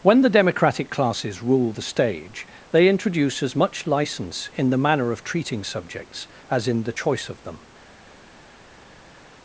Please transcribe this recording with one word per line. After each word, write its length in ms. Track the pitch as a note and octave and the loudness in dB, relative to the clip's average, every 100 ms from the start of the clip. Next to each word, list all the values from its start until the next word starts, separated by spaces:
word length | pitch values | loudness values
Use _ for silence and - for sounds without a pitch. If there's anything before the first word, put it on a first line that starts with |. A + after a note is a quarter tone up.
When 180 | F3+ A#3+ | 6 6
the 100 | B3+ | 6
democratic 580 | G#3 F#3 - D#3 B2 C3+ | 6 4 4 2 2 -6
classes 540 | - B2+ G#2 A2+ F#2 | -2 0 -2 -6 -6
rule 300 | A#2 C3 A#2+ | 0 2 2
the 100 | A2 | -4
stage, 680 | - - B2 E2 E2 - - - - | -6 0 0 -2 -10 -16 -18 -20 0
they 160 | E3 F#3 | 4 6
introduce 540 | G3 G#3 E3+ C#3+ - | 4 0 0 0 0
as 120 | C3 | -4
much 320 | C#3 F#3 - E3+ | 0 0 -2 -2
license 600 | C#3+ D3+ - F2+ - - | 0 -2 -6 -10 -10 -10
in 160 | - C3 | -2 0
the 80 | C3 | 2
manner 340 | C#3+ D3+ A#2+ | 2 0 0
of 120 | A2+ | -4
treating 380 | - E3+ - A2 | -6 -6 -6 -8
subjects 640 | F#2+ - F2 - - - - - - | -8 -10 -10 -14 -14 -18 -18 -20 -4
as 180 | C3 A2+ | -2 0
in 160 | A2+ | -2
the 100 | A2+ | -4
choice 380 | - D#3 B2 - | -4 -2 -2 -6
of 120 | F#2 | -14
them. 260 | F2+ D#2+ - - - - - - - - - - - - - - - - - - | -16 -16 -20 -20 -20 -20 -20 -20 -20 -20 -20 -20 -20 -20 -20 -20 -20 -20 -20 -20